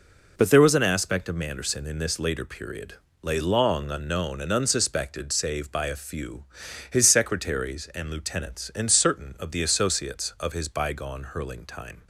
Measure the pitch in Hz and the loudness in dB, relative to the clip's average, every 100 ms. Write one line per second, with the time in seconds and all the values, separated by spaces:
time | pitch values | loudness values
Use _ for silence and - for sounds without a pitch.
0 | _ _ _ - 107 143 151 147 107 95 | _ _ _ 2 8 10 10 8 4 2
1 | - 92 - 85 76 67 - 73 76 78 | 0 -2 -2 -4 -4 -4 -4 -4 -4 -4
2 | 80 - 82 80 - - - - - - | -4 0 -2 -2 -6 -10 -10 -10 -12 -18
3 | _ _ 82 80 80 110 127 78 71 73 | _ _ -2 0 2 4 4 2 -2 -6
4 | 73 87 82 67 73 113 131 120 - 78 | -2 -2 -2 -4 -2 0 2 0 0 -2
5 | 67 71 71 - 80 76 71 76 73 71 | -4 -10 -4 -2 -2 -4 -4 -4 -4 -6
6 | - 78 62 62 - - - - - 127 | -8 -8 -8 -12 -16 -18 -16 -14 -2 4
7 | 120 117 113 98 - 69 65 71 - - | 6 6 4 -2 -2 -2 -2 -6 -10 -8
8 | 78 78 - - 76 - - - 117 - | -6 -6 -6 -6 -8 -10 -10 -6 2 4
9 | - - - - 80 87 80 - 98 - | 4 0 -10 -12 -6 -2 0 2 2 0
10 | 69 65 - - 85 85 76 - 76 73 | -4 -8 -10 -6 -6 -4 -6 -4 -4 -4
11 | 69 67 67 80 67 60 57 - 62 - | -8 -10 -8 -8 -8 -10 -14 -14 -14 -16